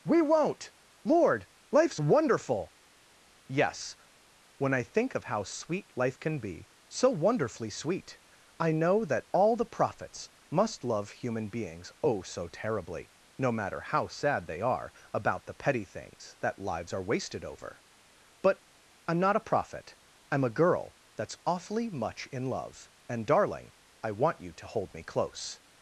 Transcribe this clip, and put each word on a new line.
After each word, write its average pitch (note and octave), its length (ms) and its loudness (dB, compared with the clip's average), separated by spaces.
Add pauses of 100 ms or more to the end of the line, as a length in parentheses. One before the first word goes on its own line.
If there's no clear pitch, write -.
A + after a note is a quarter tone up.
"We D#4 200 6
won't! D4 480 2 (340)
Lord! G3+ 420 6 (240)
life's D4+ 300 4
wonderful!" D3+ 720 2 (760)
"Yes! C3+ 480 -2 (600)
When C3+ 140 0
I B2 120 0
think A#3+ 320 -2
of A2+ 80 -4
how A2 180 -4
sweet - 540 -8
life B2+ 240 0
can D#3 180 -4
be, F#2+ 300 -10 (200)
so - 220 2
wonderfully D#3 640 0
sweet, - 480 -6 (400)
I E3 100 2
know E3+ 340 2
that C3 280 0
all G#3+ 240 6
the A3 100 -2
prophets - 640 -4 (180)
must G3 360 0
love G#2+ 420 -2
human A2+ 220 -4
beings, F#2 440 -8 (120)
oh, A2 180 2
so F2 260 -8
terribly, F2+ 640 -6 (260)
no C3+ 140 0
matter G2+ 300 -4
how C#3 260 -2
sad A2+ 400 -2
they E2 160 -6
are G2+ 320 -2 (180)
about G#2+ 340 0
the - 120 -12
petty C3 260 0
things - 540 -16
that - 220 -4
lives F2+ 340 -6
are G2 80 -4
wasted A2 420 -4
over... - 380 -14 (600)
But F#3 200 2 (440)
I'm E3+ 100 2
not F#3+ 180 4
a - 120 -2
prophet. - 500 -2 (320)
I'm C#3 140 4
a A2+ 120 0
girl A#2 400 2 (200)
that's - 220 -8 (100)
awfully G#3 420 -2
much A2 380 -6
in C3 180 -6
love, E2+ 460 -6 (160)
and, A#2 180 -4
darling, A#2 460 2 (320)
I A2 80 -2
want C3+ 280 0
you F2 120 -12
to - 160 -16
hold F#2+ 260 -6
me E2 80 -12
close." - 580 -4 (220)